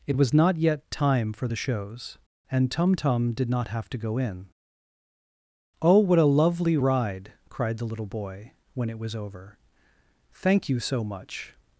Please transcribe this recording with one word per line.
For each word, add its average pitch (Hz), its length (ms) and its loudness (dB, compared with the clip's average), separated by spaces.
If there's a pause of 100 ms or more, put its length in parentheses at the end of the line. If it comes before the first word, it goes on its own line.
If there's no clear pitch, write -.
It 135 100 -2
was 131 180 2
not 165 240 6
yet 156 340 0
time 127 420 2
for 123 140 -6
the 117 100 -2
shows, 110 600 -6 (320)
and 131 200 2
Tum 180 260 2
Tum 120 380 0
did 120 160 -2
not 123 200 -2
have 110 200 -6
to 123 80 -6
go 110 200 -4
in. 95 300 -6 (1300)
"Oh, 180 160 6
what 180 200 4
a 160 60 6
lovely 165 540 2
ride!" 123 560 0 (180)
cried 113 280 -4
the 117 80 -4
little 110 200 -6
boy, 101 460 -10 (220)
when 120 160 -4
it 113 100 -10
was 113 160 -6
over. 101 420 -12 (760)
"Thank 190 360 0
you 123 100 0
so 117 240 -2
much!" - 500 -10 (260)